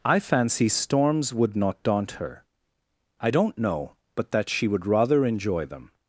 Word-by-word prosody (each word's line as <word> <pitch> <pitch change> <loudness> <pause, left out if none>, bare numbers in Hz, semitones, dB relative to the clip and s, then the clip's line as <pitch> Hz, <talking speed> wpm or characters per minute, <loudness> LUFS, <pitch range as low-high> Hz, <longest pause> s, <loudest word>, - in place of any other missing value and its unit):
"I 195 - +4
fancy 120 - +1
storms 140 +3 +2
would 115 -2 0
not 95 -2 -2
daunt 100 -2 0
her. - - -11 0.7
I 115 - 0
don't 215 - +1
know 100 - -4 0.2
but - - -5
that - - 0
she 115 - 0
would 100 -2 -2
rather 115 +7 +4
enjoy 105 - -2
them." - - -17
115 Hz, 170 wpm, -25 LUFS, 100-135 Hz, 0.7 s, I